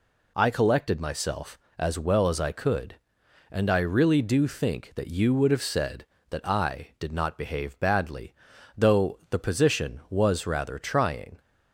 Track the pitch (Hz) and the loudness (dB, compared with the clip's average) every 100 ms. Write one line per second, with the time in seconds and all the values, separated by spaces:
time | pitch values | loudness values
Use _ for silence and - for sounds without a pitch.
0 | _ _ _ - 117 117 110 135 - 80 | _ _ _ 0 0 4 2 2 0 -2
1 | 78 73 - 71 73 - _ - 82 85 | -2 -4 -6 -6 -12 -18 _ -4 -4 -2
2 | 80 104 92 80 76 - 143 85 - - | 0 2 2 0 -4 -2 -2 -2 -6 -18
3 | _ _ _ _ _ 95 101 92 87 98 | _ _ _ _ _ -4 0 2 2 2
4 | 160 151 110 135 143 - 127 65 - - | 4 2 2 2 0 0 -2 -2 -8 -10
5 | - 87 113 131 139 139 - 82 69 67 | -6 0 2 4 2 2 0 -2 -4 -6
6 | - _ _ 71 - 101 80 67 73 _ | -18 _ _ -8 -2 0 0 -4 -14 _
7 | 78 80 80 - 73 73 71 - 95 101 | -6 -2 -4 -4 -6 -6 -6 -2 2 2
8 | 80 65 58 _ - - - - 110 104 | 0 -10 -14 _ -20 -20 -20 2 6 6
9 | 95 - _ 117 - 90 147 - 76 62 | 2 -4 _ -4 -4 2 2 2 -6 -8
10 | - 95 107 87 87 76 71 71 - 143 | -6 2 2 2 -2 -4 -4 -8 -2 0
11 | 107 64 50 - _ _ _ | 0 -4 -12 -20 _ _ _